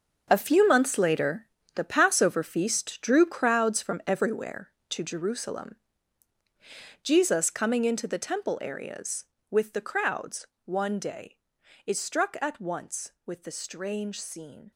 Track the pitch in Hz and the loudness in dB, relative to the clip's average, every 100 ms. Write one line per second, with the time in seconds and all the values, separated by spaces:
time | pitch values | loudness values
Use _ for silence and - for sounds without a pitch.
0 | _ _ _ 196 - 320 415 254 262 - | _ _ _ 2 6 6 8 6 4 2
1 | 175 156 143 202 _ _ _ - 170 285 | 2 2 0 -4 _ _ _ -8 -2 4
2 | 359 - 185 165 160 170 202 - - - | 4 4 2 2 -4 -2 0 -2 -4 -10
3 | - 277 339 - 240 233 226 220 - - | 4 6 6 4 2 4 2 0 -4 -4
4 | - 190 220 220 - - 196 _ _ - | -2 0 0 -2 -6 -10 -14 _ _ -6
5 | 165 170 180 240 - - - - _ _ | -6 -4 -4 -4 -6 -8 -10 -18 _ _
6 | _ _ _ _ _ _ - - - - | _ _ _ _ _ _ -20 -20 -20 -12
7 | - 320 359 165 - - 220 240 233 233 | 4 4 4 2 0 0 0 2 2 0
8 | 190 180 - 381 403 165 - 139 - - | -2 -6 -4 -4 -2 -4 -6 -8 -10 -10
9 | - - - _ _ 208 214 208 208 392 | -8 -8 -10 _ _ 0 0 -6 -4 -2
10 | 415 165 - - - _ - 190 202 208 | -2 -4 -8 -12 -14 _ -6 -2 -2 -2
11 | 165 - - _ _ _ _ - - 196 | -4 -8 -16 _ _ _ _ -12 -4 -4
12 | - - 392 - - - 175 165 - - | -2 0 0 -2 -6 -4 -6 -6 -6 -10
13 | - _ - 170 - - - 170 190 208 | -10 _ -12 -10 -10 -12 -12 -8 -6 -4
14 | 208 202 - 170 151 - - | -6 -8 -12 -12 -14 -18 -20